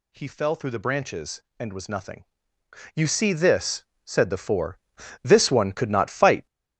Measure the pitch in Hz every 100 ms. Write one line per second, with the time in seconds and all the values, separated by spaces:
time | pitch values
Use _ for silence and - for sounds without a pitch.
0 | _ _ 143 - 151 160 139 117 123 139
1 | 131 92 76 - _ _ 117 95 90 101
2 | 95 - _ _ _ _ _ - - -
3 | 156 - 214 160 175 98 - - _ _
4 | - - 104 92 - 98 82 - _ -
5 | - - 123 220 - 123 98 - 117 101
6 | - - 190 104 _ _ _